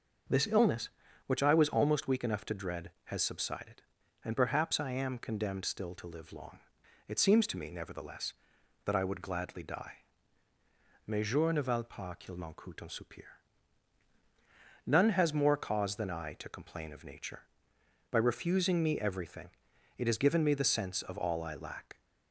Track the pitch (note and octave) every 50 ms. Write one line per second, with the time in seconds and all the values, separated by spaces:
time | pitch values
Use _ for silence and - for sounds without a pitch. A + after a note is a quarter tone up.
0 | _ _ _ _ _ - C3 C3+ - - G#3 A3 A#3+ F#3 A2+ A2 - - _ _
1 | _ - - - _ - C3 - C#3+ D3 D#3 E3 D3+ C#3 - - D3+ D3+ D3+ C#3+
2 | - - C3 B2+ - A2+ A2 G2+ - - A2 G2 G2 F2+ F2 E2+ E2+ F#2 _ _
3 | _ - G2+ F#2+ - - - - - - - - - - - - _ _ _ _
4 | _ _ _ _ - A2+ A2+ - B2+ A#2 - D3+ E3 - - - D3+ C3+ B2 C3
5 | C3+ C3 C3 A#2 - - A2+ G2+ G#2 G2 G2 G2 F2+ - - - G2 F2 F2+ -
6 | - F2 E2 E2 D#2+ - E2 D2+ D2 D2+ - - _ _ _ _ _ - - _
7 | _ - G#2+ - - F#3+ G#3 A3+ G#3 - - F2+ D#2 D2+ E2+ F2 D#2 - - C#2+
8 | D2 D2+ D#2 - - - - _ _ _ _ _ _ _ _ _ _ - G2+ G2
9 | F#2+ F#2+ G2 F#2+ - F#2+ F#2 F2 F2+ - - F2+ D#2+ D#2 - - - - - -
10 | _ _ _ _ _ _ _ _ _ _ _ _ _ _ _ _ _ _ _ _
11 | _ - A2 G#2 G#2+ G#2 A#2 D3 D#3+ E3 D#3+ D#3 C3 C3 B2 A#2 A2+ - - -
12 | G2 F2+ F2 _ - - F2+ F2 F2 D#2+ D#2+ - - F2+ E2 - E2+ D#2+ - -
13 | - _ - - - - - _ _ _ _ _ _ _ _ _ _ _ _ _
14 | _ _ _ _ _ _ _ _ _ _ _ - - - - - _ - C3 E3+
15 | G3+ A3+ F#3+ G3 F3 D#3 D3 D3+ C#3+ D3 D3 C#3+ - - A2 G#2+ G2+ F#2+ G2 -
16 | G#2+ F#2 F2 E2 D#2+ D2+ D2+ _ - - - - E2 - - E2+ D#2+ D#2 D2 D2
17 | - C#2+ C2+ - - - - - - _ _ _ _ _ _ _ _ _ _ _
18 | _ _ - A2+ A2+ A#2+ A2+ - - E3 F3+ F#3+ F3 F#3+ F3+ E3+ D#3+ D#3 D3+ -
19 | G#2+ G#2 F#2+ F#2 F2 - - F2 E2 D#2+ _ _ _ _ _ _ _ _ _ -
20 | B2 A#2 A2+ - - C#3 D3+ E3+ D#3 D3+ D3 C3+ C3+ - - - G2 F#2 F2+ -
21 | - - F#2 - - F2+ E2+ E2 E2 D#2+ D#2 D2+ D#2 D#2 D#2 - - _ - _
22 | _ _ _ _ _ _